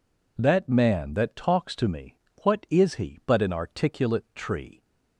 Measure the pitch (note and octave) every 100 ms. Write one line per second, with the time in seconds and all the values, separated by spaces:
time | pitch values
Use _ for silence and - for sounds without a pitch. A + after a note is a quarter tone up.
0 | _ _ _ - B2 F#3 - A#2+ A#2 F#2
1 | D2 D#2+ A#2 - - F3+ - - A2 D#2
2 | C2+ _ _ _ G3 G#3 - E3 F#3+ -
3 | D#2+ D2 - A#2 G2+ E2+ E2+ - D3+ -
4 | B2 A2+ _ - - F2 C2 - _ _
5 | _